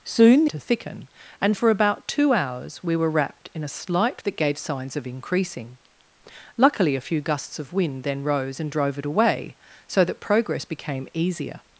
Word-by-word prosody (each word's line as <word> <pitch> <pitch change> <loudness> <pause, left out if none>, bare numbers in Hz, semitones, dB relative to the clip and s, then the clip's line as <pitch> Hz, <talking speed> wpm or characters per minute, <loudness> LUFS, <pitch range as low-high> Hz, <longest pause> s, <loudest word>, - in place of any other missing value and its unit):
Soon 240 +7 +8
to - - -5
thicken, 240 -2 -4 0.3
and 200 0 +3
for 225 +3 +4
about 205 -1 +2
two 290 -2 +3
hours 130 - -3
we 165 -1 0
were 165 -1 +1
wrapped 150 -3 -2
in 155 - -6
a 145 - -6
slight 180 - -1
that 200 - -3
gave 145 -2 0
signs 135 -4 -6
of - - -5
increasing. 130 -2 -4 0.8
Luckily, 230 - +4
a 135 - -2
few 150 +4 -3
gusts 145 -1 -4
of 150 -1 -9
wind 155 -9 -2
then 140 -1 -3
rose 140 -2 -2
and 155 -2 -4
drove 140 -2 -1
it 140 - -6
away, 215 +11 +1 0.3
so 190 -3 +4
that 175 - -6
progress 215 +2 +1
became 145 -5 -7
easier. 170 +1 -3
160 Hz, 185 wpm, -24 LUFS, 140-200 Hz, 0.8 s, Soon